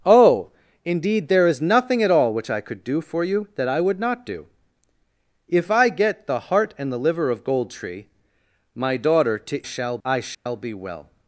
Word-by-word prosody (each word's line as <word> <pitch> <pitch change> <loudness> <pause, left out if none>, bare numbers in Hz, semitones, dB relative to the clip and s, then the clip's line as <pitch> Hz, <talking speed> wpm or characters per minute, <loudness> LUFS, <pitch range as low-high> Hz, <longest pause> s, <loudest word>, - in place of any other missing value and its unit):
"Oh! 245 - +7 0.3
indeed 180 +5 -1
there 185 -2 +5
is 160 -4 0
nothing 245 +7 +3
at 210 - +3
all 155 -10 +4
which 115 0 -5
I 110 - -2
could 105 -2 -12
do 140 +6 -2
for 165 +2 -4
you 200 +4 -2
that 130 - -2
I 130 +5 0
would 190 +2 0
not 245 +1 -3
do." - - -10 1.0
"If 175 +1 0
I 240 +3 +6
get 215 -1 -1
the - - -2
heart 205 +3 0
and 140 -1 -6
the 125 - -4
liver 165 +4 0
of 120 -5 -4
Gold 130 -2 -2
tree, 95 +4 -12 0.7
my 130 +2 -2
daughter, 155 -7 +2
to 140 +7 -8
shall, 120 -1 -6
I 130 -1 0
shall 120 0 -8
be 115 +1 -9
well." 95 -1 -12
160 Hz, 195 wpm, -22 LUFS, 120-205 Hz, 1.0 s, Oh